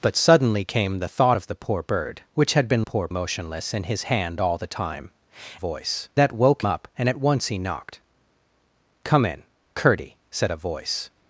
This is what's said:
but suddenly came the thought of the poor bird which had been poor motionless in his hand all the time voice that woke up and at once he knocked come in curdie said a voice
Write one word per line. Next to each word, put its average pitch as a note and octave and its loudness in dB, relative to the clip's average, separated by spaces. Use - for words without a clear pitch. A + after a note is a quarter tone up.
but A2 0
suddenly A#2+ 4
came G2 -2
the F2+ -4
thought B2 2
of F#2+ -4
the - -8
poor F#2+ -4
bird F#2 -4
which D3+ 2
had C3 2
been A2+ 2
poor G#2 -2
motionless E2+ -6
in G2+ -4
his F#2+ -4
hand F2 -2
all F2 2
the F2 -8
time D#2 -8
voice - -6
that C#3+ 6
woke B2+ 4
up F#2 -2
and B2 0
at C3 -2
once C#3 0
he G#2+ -4
knocked F#2 -8
come C#3+ 4
in D2 -4
curdie F2+ 2
said - -2
a E2 -4
voice - -8